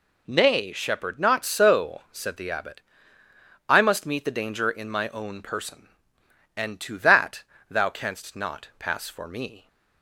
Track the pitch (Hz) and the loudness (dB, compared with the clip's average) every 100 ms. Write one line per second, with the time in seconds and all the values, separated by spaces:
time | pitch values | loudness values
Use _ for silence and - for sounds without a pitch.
0 | _ _ - 135 269 190 98 85 - 107 | _ _ 0 4 4 4 -4 -8 -4 -4
1 | 92 123 196 254 - - 208 127 80 82 | -4 0 0 0 -2 4 6 6 0 -10
2 | _ - 104 90 90 82 - - _ _ | _ -10 -10 -8 -8 -8 -8 -18 _ _
3 | _ _ _ _ _ _ - 165 214 202 | _ _ _ _ _ _ 4 6 6 2
4 | 147 147 139 120 110 107 113 110 110 107 | -2 -4 -2 -4 -6 -2 -2 -2 -6 -4
5 | 110 110 107 98 95 107 - - - _ | -4 -6 -10 -10 -8 -8 -8 -14 -20 _
6 | _ _ _ _ _ - 110 101 - 101 | _ _ _ _ _ -8 -6 -8 -10 2
7 | 147 190 - - _ _ _ 107 98 - | 6 6 4 -10 _ _ _ 0 0 -2
8 | 107 95 - 98 98 73 - _ - 87 | -8 -8 -14 -6 -6 -6 -18 _ -6 -6
9 | - - 85 98 131 101 _ _ _ _ | -8 -12 -10 -8 -10 -12 _ _ _ _